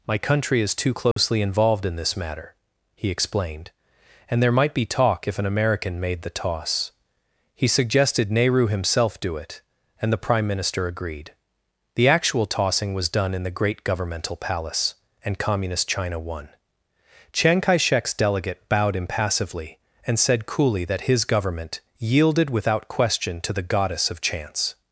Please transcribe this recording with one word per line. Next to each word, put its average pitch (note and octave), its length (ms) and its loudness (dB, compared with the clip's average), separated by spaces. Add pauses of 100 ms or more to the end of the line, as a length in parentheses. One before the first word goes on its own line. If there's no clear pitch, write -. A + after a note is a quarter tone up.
"My A2 100 0
country C#3 440 2
is G#2 120 0
too - 200 0
closely A#2 500 0
involved G2+ 440 2
in F2 120 -2
this E2 180 -4
matter," D#2 400 -8 (400)
he G#2+ 140 -2
explained, E2+ 640 -4 (580)
"and A#2+ 120 2
there B2 100 6
might C3+ 220 4
be A#2+ 120 0
talk A2+ 420 2
if G2+ 120 -2
an G2+ 60 0
American G2+ 540 0
made F2+ 220 -2
the - 80 -8
toss." - 640 -4 (640)
He - 140 0
suggested B2+ 640 2
Nehru B2 360 4
himself G#2+ 520 0
do F2 160 -4
it, - 260 -12 (400)
and A2 120 2
the A2 40 0
Prime A2 300 2
Minister F#2+ 400 -2
agreed. E2+ 460 -8 (600)
The A#2+ 120 6
actual C#3 380 2
tossing G2 480 -2
was F#2 160 -2
done F#2+ 260 0
in F#2 80 -4
the F2+ 80 -4
great G#2 320 -2
governmental F2 540 -4
palace, - 580 -4 (300)
and G2+ 140 -2
Communist F#2+ 500 -2
China F2 320 -4
won. D#2+ 300 -10 (840)
Chiang E3+ 280 4
Kai F#3 160 4
Shek's - 380 2
delegate G2 540 -2
bowed G#2 260 2
impassively F2+ 840 -4 (280)
and A#2 120 0
said A#2+ 280 0
coolly A2 380 2
that F#2+ 260 -2
his B2 140 2
government F2+ 560 -2 (180)
yielded D3+ 520 2
without A2 360 0
question G2+ 540 -2
to - 120 -4
the G2 100 -2
goddess F2+ 500 -2
of E2+ 80 -12
chance. - 560 -6 (160)